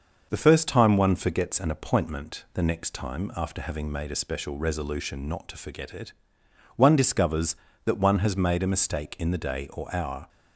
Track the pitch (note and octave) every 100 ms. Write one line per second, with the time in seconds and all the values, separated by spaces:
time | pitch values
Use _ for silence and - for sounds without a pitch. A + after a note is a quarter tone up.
0 | _ _ _ G#2 D3+ D#3+ - B2+ A2 G2+
1 | F#2+ F2+ F#2 E2 F2 - F2 D#2 - A#2
2 | E2 C#2+ D2+ - - - E2 E2 - -
3 | C2 C#2 G2+ - D#2+ - D#2 D2+ D2+ D2
4 | D2 C#2+ - D2+ - C#2+ D#2+ D#2+ D2 D2
5 | - C#2+ C#2+ E2+ - - - C#2 C2+ F2
6 | A2 _ _ _ _ _ _ - C3+ D3+
7 | B2+ - F2 D#2+ E2 - _ _ - G#2
8 | G2 G2 G#2 F#2+ F2+ F2 F#2+ F#2+ - D2+
9 | D2+ - E2 F2 D2+ C2+ C#2 - - F2+
10 | D2+ C2+ D2 _ _